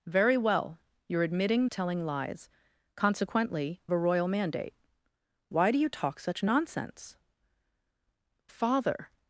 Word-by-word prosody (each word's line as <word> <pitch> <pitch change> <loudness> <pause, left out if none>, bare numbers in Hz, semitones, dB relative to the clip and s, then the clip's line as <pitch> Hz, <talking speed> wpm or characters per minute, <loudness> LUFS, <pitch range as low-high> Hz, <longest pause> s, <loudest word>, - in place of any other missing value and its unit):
"Very 195 +9 +5
well! 210 -8 +1 0.3
You're 170 -1 +1
admitting 200 +9 +2
telling 175 -5 -3
lies, 145 -3 -5 0.5
consequently 200 -5 0
a 175 - +3
royal 175 +1 +2
mandate. 195 -4 -2 0.7
Why 175 +6 +4
do 275 - +2
you 305 +1 +3
talk 145 - -4
such 180 +3 -5
nonsense? 285 +11 -1 1.3
Father...." 255 +3 -1
190 Hz, 110 wpm, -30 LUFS, 170-230 Hz, 1.3 s, Very